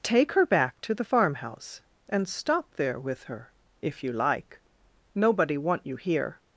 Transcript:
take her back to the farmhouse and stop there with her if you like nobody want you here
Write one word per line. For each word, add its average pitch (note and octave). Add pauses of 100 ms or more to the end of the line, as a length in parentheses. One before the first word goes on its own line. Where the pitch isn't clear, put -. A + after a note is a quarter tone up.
take B3
her F#4
back C#3
to -
the A3+
farmhouse D3+ (260)
and G3
stop -
there C3+
with C3
her B2 (300)
if D#3
you B2+
like B2 (560)
nobody F#3
want E3
you C3
here D#3 (160)